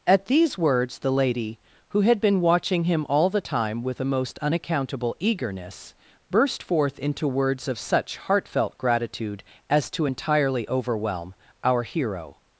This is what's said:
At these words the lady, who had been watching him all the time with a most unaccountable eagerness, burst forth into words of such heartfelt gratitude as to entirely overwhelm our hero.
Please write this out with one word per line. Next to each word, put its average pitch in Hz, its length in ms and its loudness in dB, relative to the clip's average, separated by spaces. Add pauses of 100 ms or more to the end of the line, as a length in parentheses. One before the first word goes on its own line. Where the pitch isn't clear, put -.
At 190 180 6
these 302 320 2
words 127 420 2
the 135 140 0
lady, 123 480 0 (300)
who 202 120 2
had 220 180 4
been 202 200 2
watching 170 460 2
him 160 240 2
all 156 200 2
the 196 120 0
time 117 420 -2
with 127 180 -4
a - 40 -2
most 135 360 -2
unaccountable 139 800 -2
eagerness, 104 720 -4 (360)
burst 247 320 0
forth 147 380 0
into 147 260 -2
words 135 420 0
of 123 100 -4
such - 400 -2
heartfelt - 600 -2
gratitude 117 640 -2 (260)
as 147 240 2
to 156 140 0
entirely 135 640 0
overwhelm 107 680 -2 (300)
our 123 200 2
hero. 98 540 -4 (220)